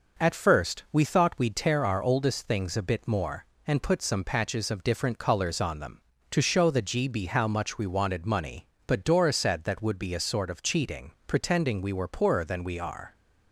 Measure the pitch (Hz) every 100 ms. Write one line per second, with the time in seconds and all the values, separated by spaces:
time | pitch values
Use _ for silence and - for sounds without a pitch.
0 | _ _ 165 - 208 127 87 - - 151
1 | 147 190 175 - 120 101 165 147 113 95
2 | - 131 135 - - 104 92 113 92 117
3 | - 104 82 73 - _ - 147 - 190
4 | - 98 92 123 107 117 104 101 - 113
5 | 131 113 - 107 90 - 90 76 120 -
6 | _ _ _ - - 185 170 135 98 120
7 | 131 117 90 127 110 107 104 - 101 95
8 | 98 90 90 101 85 120 _ _ - 120
9 | 120 175 170 - 113 82 92 95 110 95
10 | 98 87 - 107 90 87 - 170 127 -
11 | 69 _ - 143 - 175 143 98 98 95
12 | 90 - 202 110 80 90 90 87 85 -
13 | - _ _ _ _